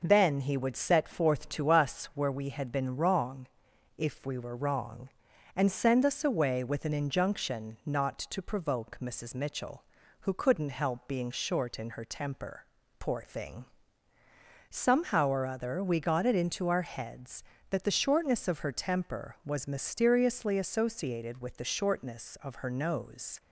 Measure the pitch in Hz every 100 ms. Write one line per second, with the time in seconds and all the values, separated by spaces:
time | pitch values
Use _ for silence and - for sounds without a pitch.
0 | 165 208 180 139 135 139 131 - - 170
1 | - - 160 151 - - 143 165 135 -
2 | - 143 143 135 139 139 131 135 131 127
3 | 170 180 123 135 127 _ _ _ _ -
4 | 151 - - 127 120 120 143 135 113 98
5 | 127 _ _ - - - 196 - 233 240
6 | 277 - 294 190 139 127 123 143 151 147
7 | 147 180 190 208 - 117 110 113 - 143
8 | 139 - - - - 202 156 127 113 -
9 | 123 - 120 127 147 - - - _ _
10 | - _ - 190 269 190 147 131 143 123
11 | - 135 123 - - 170 123 - 117 -
12 | 113 - 143 135 101 - _ _ _ _
13 | - 123 - 117 78 85 123 _ _ _
14 | _ _ _ - - - _ - - 269
15 | 349 180 139 135 131 131 123 151 190 170
16 | 165 160 220 208 175 - 175 175 170 -
17 | 117 123 123 - - - - 190 - -
18 | - 302 320 240 - 160 151 - - 185
19 | - 110 - - - 147 - 139 - -
20 | 233 247 247 - 214 196 190 - 226 -
21 | 135 117 117 123 123 - 123 - 202 -
22 | 131 117 - - 135 127 127 127 160 143
23 | 110 - - - _